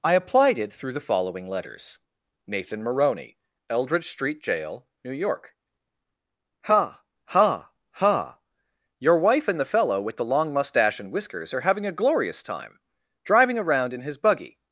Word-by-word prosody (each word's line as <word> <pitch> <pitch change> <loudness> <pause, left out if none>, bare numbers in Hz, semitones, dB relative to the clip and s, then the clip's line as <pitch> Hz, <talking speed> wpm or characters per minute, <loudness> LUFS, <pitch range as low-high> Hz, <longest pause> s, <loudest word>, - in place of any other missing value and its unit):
I 170 - +3
applied 255 +8 +5
it 105 -1 -5
through 130 +4 -9
the 145 - -6
following 95 -8 -3
letters: 95 -2 -9 0.5
"Nathan 105 +2 -6
Maroney, 135 +5 -1 0.3
Eldridge 135 +9 -1
Street 150 +3 -4
Jail, 80 +11 -4 0.2
New 125 - -10
York: 135 - -5 1.1
"Ha! - - +3 0.2
ha! - - +3 0.2
ha! - - +1 0.6
Your 170 +1 +5
wife 225 - +3
and 180 -7 0
the 135 - 0
fellow 210 - +1
with 110 +3 -6
the - - -3
long 145 +5 0
mustache 140 -6 +2
and 100 -1 -13
whiskers 205 +1 -6
are - - -3
having 195 +3 +1
a 200 - -3
glorious 280 - 0
time, - - -10 0.5
driving 250 -2 +5
around 130 - +1
in 125 0 -9
his 145 0 -8
buggy. 210 +8 +1
140 Hz, 155 wpm, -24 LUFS, 115-190 Hz, 1.1 s, applied